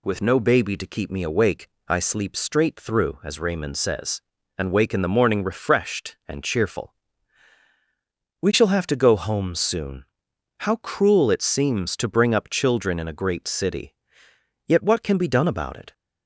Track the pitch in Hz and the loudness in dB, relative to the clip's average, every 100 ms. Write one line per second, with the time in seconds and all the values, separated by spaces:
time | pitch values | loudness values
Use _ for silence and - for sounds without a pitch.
0 | - 92 104 131 110 127 101 95 92 - | -4 -2 2 2 4 2 2 -6 -6 -6
1 | 98 95 82 82 110 82 - _ _ 87 | -6 -4 -2 2 2 0 -10 _ _ -4
2 | - 107 98 - - 151 165 - - 110 | -2 -4 -6 -8 -4 0 0 -4 -2 0
3 | 76 71 78 78 85 85 73 71 - 78 | 0 -4 -12 -6 -4 -4 -6 -6 -6 -6
4 | - - _ _ _ - 95 95 113 98 | -8 -10 _ _ _ -6 0 2 0 0
5 | 90 107 123 104 92 - - 135 95 - | 0 2 2 2 -2 -6 0 0 0 -12
6 | - _ - 71 - 123 101 - - _ | -12 _ -14 -12 -4 -2 -2 -4 -14 _
7 | _ _ _ _ _ _ _ _ _ _ | _ _ _ _ _ _ _ _ _ _
8 | _ _ _ _ 190 - 214 196 - 135 | _ _ _ _ 0 4 4 4 0 4
9 | 127 104 101 104 95 85 - 90 69 67 | 6 6 2 -2 -2 -4 -4 -4 -6 -12
10 | - _ _ _ _ _ - 226 - - | -18 _ _ _ _ _ -4 -4 -6 2
11 | 202 202 123 92 - - 143 110 87 - | 4 6 4 2 0 0 0 0 -4 -4
12 | 113 113 120 110 - - 135 120 95 85 | 0 2 4 2 -2 -2 0 0 -2 -2
13 | 82 78 95 87 - - 95 82 - _ | -4 -4 -2 -2 -6 -4 -4 -4 -12 _
14 | _ _ _ _ _ _ - 165 196 220 | _ _ _ _ _ _ 0 2 2 0
15 | - 196 170 123 165 87 67 - - _ | 0 0 2 2 0 -2 -8 -10 -18 _
16 | _ _ | _ _